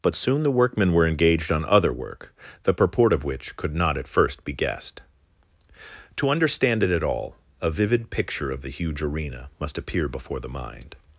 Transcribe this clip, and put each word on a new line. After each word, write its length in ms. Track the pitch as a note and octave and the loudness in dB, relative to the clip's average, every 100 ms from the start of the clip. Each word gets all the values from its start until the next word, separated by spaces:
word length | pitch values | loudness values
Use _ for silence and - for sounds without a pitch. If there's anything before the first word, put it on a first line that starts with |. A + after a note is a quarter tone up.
But 140 | F2+ | 0
soon 280 | - - C#3+ | 0 0 2
the 80 | D3+ | 2
workmen 420 | B2 B2 - F#2 | 2 2 2 4
were 140 | E2+ E2 | 4 4
engaged 440 | D#2 E2 E2 - | 4 4 4 0
on 140 | D#2+ | -2
other 280 | D#2 G2+ E2 | 4 4 4
work, 420 | B1 G#1+ G1+ - _ - - | -2 -10 -12 -20 _ -20 -2
the 100 | - | 0
purport 400 | F2+ F#2 - A#2 | 2 2 4 4
of 120 | E2 | 4
which 320 | C#2+ C2+ - - | 0 -6 -10 -6
could 200 | D#2 D#2 | -6 0
not 220 | E2+ C#2 | 0 -2
at 100 | C#2 | -2
first 360 | - C#2+ - | 2 2 0
be 100 | - | -10
guessed. 480 | C2+ C2+ - - - - _ _ _ _ _ _ - - - - - | -4 -4 -4 -10 -12 -20 _ _ _ _ _ _ -20 -20 -20 -14 -2
To 120 | C#3 | 0
understand 540 | D3+ D#3 - B2+ A2+ | 2 2 2 2 2
it 80 | F#2+ | 2
at 120 | E2+ | 2
all 320 | D2+ A#1 G#1+ - _ _ | 0 -4 -8 -14 _ _
a 80 | E2+ | -4
vivid 400 | D2+ G#2 A#2+ A2+ | 0 0 0 -2
picture 420 | - - - C#2 | -6 -4 -4 -6
of 100 | B1+ | -6
the 80 | C2+ | -10
huge 320 | - E2 D2 | -6 -6 -4
arena 480 | D2+ D2+ D2 B1 C2+ _ | -4 -4 -8 -10 -16 _
must 180 | D2 - | -6 -6
appear 300 | - F#2 C#2+ | -4 -4 -4
before 320 | B1 - C2+ | -6 -8 -10
the 80 | B1+ | -8
mind. 480 | C2 A#1 A1 - - _ | -10 -10 -14 -20 -20 _